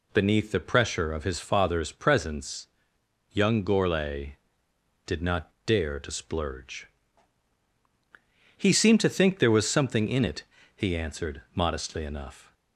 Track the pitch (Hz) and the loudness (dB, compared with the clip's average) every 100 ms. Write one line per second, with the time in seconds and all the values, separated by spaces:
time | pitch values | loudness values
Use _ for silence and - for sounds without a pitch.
0 | _ 110 98 107 - 92 - 123 117 - | _ 0 2 0 0 -6 0 2 2 -2
1 | 78 78 95 85 - 101 92 85 78 - | -4 -4 -6 -8 -2 0 2 0 -4 -4
2 | - 135 82 76 - - - _ _ _ | 0 0 0 -8 -10 -14 -16 _ _ _
3 | _ _ _ 98 104 113 95 98 92 80 | _ _ _ 0 2 0 0 0 2 -2
4 | 76 71 71 - _ _ _ _ _ _ | -4 -8 -10 -16 _ _ _ _ _ _
5 | - 85 87 87 - _ - 110 78 71 | -8 -4 -2 -2 -6 _ 0 0 0 -6
6 | - - - 80 71 65 64 - - _ | -10 -14 -8 -6 -6 -10 -16 -18 -18 _
7 | _ _ _ _ _ _ _ _ _ _ | _ _ _ _ _ _ _ _ _ _
8 | _ - _ _ _ _ 196 - 220 220 | _ -20 _ _ _ _ 2 4 6 6
9 | 156 - 185 180 120 110 - 151 131 113 | 4 2 2 4 4 4 4 0 2 0
10 | 110 127 107 - - _ _ _ 101 85 | 0 0 -2 -4 -16 _ _ _ -2 -2
11 | 80 - 80 71 _ - 85 78 - 85 | -4 -6 -8 -8 _ -2 -2 -2 -8 -8
12 | 76 73 67 - - _ _ | -8 -10 -12 -16 -20 _ _